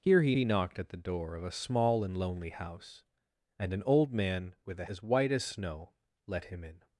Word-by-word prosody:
Here 185 -2 +8
he 135 -3 +4
he 130 0 +4
knocked 100 -7 +1
at 95 - -7
the 95 - -11
door 85 -2 -5
of 85 - -9
a 90 - -6
small 115 +2 +2
and 95 -2 -5
lonely 90 -2 -4
house, 85 +1 -12 0.6
and 95 -2 -3
an 100 +2 -3
old 145 +1 +6
man, 95 -4 -2
with 95 -2 -10
a 90 - -6
as 95 -1 -10
white 130 +5 +3
as 130 -3 +2
snow, 85 -6 -7 0.3
let - - -5
him 90 -2 -12
in. 80 +2 -17
95 Hz, 225 wpm, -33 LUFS, 90-115 Hz, 0.6 s, Here